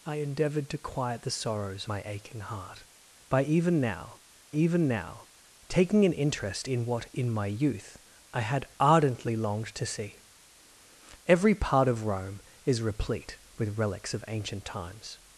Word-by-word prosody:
I 150 -2 -5
endeavoured 150 0 -1
to 150 - -4
quiet 125 -5 -4
the 130 - -5
sorrows 100 -5 -3
my 105 -2 -4
aching 105 +2 -10
heart, 100 -2 -11 0.4
by 135 0 +4
even 165 +2 +3
now 115 -9 -4 0.3
even 165 +1 +3
now 115 -5 -4 0.4
taking 195 +4 +6
an 185 - +6
interest 135 - -2
in 125 -3 -1
what 120 -1 -2
in 125 -3 -1
my 110 -3 -1
youth 115 +7 -2 0.3
I 125 - -1
had 130 +4 -1
ardently 140 -6 +5
longed 110 0 -3
to - - -4
see. 105 -4 -6 1.1
Every 185 +5 +8
part 135 -8 +3
of 115 -3 +1
Rome 95 -1 -4 0.2
is 130 -5 +2
replete 110 -2 -4 0.2
with 105 -2 -3
relics 105 -4 -2
of - - -7
ancient 105 -2 -6
times. 100 +2 -10
120 Hz, 150 wpm, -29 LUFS, 105-145 Hz, 1.1 s, Every